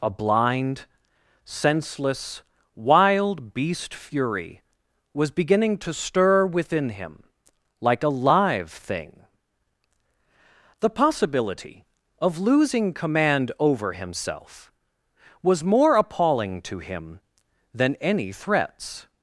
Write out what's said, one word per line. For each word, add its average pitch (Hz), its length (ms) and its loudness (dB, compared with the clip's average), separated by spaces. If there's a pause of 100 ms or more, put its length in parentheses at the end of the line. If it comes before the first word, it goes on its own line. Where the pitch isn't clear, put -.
A 110 60 -2
blind, 120 760 0 (600)
senseless, - 960 -2 (320)
wild 185 800 2
beast 160 400 -4
fury 107 680 -4 (520)
was 147 160 -2
beginning 196 480 2
to - 160 -8
stir 190 540 2
within 165 420 -2
him 95 340 -12 (560)
like 120 220 2
a 151 140 0
live 135 560 2
thing. 85 500 -10 (1600)
The 214 100 2
possibility 143 960 -2 (320)
of 170 220 -2
losing 233 540 2
command 151 680 0
over 110 340 0
himself 90 800 -10 (720)
was 175 200 2
more 254 320 4
appalling 120 680 0
to 95 160 -8
him 82 400 -10 (560)
than 127 220 0
any 156 340 -4
threats. - 760 -6 (140)